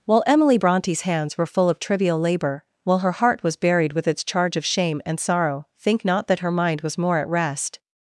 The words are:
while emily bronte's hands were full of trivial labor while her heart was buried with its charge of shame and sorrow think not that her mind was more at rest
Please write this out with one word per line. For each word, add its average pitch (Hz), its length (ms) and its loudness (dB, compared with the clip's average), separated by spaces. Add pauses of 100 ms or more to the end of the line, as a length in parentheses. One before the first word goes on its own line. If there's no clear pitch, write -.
while 220 200 4
emily 285 320 6
bronte's 185 460 2
hands 160 360 -2
were 165 100 0
full 180 220 2
of 165 120 0
trivial 185 380 0
labor 160 440 -2 (220)
while 185 140 2
her 185 120 0
heart 240 320 0
was 165 140 -2
buried 175 360 2
with 160 140 -2
its 156 160 -2
charge 180 320 -2
of 160 100 -4
shame 165 400 -2
and 160 140 -4
sorrow 160 480 -2 (100)
think 220 280 -2
not 190 240 0
that 185 100 2
her 175 140 -4
mind 170 300 0
was 156 140 -6
more 175 220 0
at 143 80 -2
rest 165 540 -4 (220)